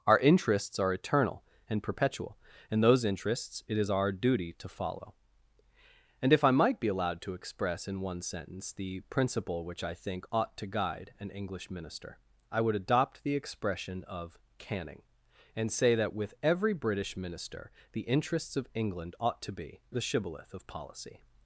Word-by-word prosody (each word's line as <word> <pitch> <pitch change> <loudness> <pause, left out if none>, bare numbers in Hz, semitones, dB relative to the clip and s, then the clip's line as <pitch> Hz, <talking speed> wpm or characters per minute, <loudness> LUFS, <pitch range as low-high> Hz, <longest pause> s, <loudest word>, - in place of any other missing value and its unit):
Our 110 - +11
interests 125 - +5
are 95 -1 +3
eternal 95 - +1 0.3
and - - -1
perpetual, - - -1 0.3
and 110 0 +3
those 120 +1 +8
interests 100 -2 -2
it 110 - -1
is 105 -1 +2
our 100 0 +3
duty 95 -3 +1
to - - -11
follow. - - -7 1.1
And 130 +3 +6
if 150 -1 +7
I 135 - +9
might 230 - +5
be - - 0
allowed 90 -4 0
to 95 - -6
express 90 - -4
in 95 -1 -4
one 90 -2 -5
sentence 90 +2 -7
the 95 -1 -7
principle 115 -10 -1
which 85 0 -8
I 85 - -3
think 90 +1 -7
ought 110 -1 0
to 105 - -7
guide 95 - -3
an 100 -1 -8
English 95 -2 -9
minister, 85 -5 -10 0.3
I 115 - +2
would 110 -1 +3
adopt 120 +7 +3
the 145 0 0
expression 95 -8 -4
of 85 -2 -9 0.2
Canning, - - -7 0.5
and 110 -1 -1
say 120 +2 +5
that 110 -2 +1
with 105 0 -5
every 175 +8 +4
British 110 - -2
minister 90 -3 -8 0.2
the 110 - -3
interests 155 +7 0
of 135 -3 -2
England 90 -6 -4
ought - - 0
to - - -6
be - - -12
the - - -2
shibboleth - - -3
of - - -13
policy. - - -12
105 Hz, 175 wpm, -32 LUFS, 95-120 Hz, 1.1 s, Our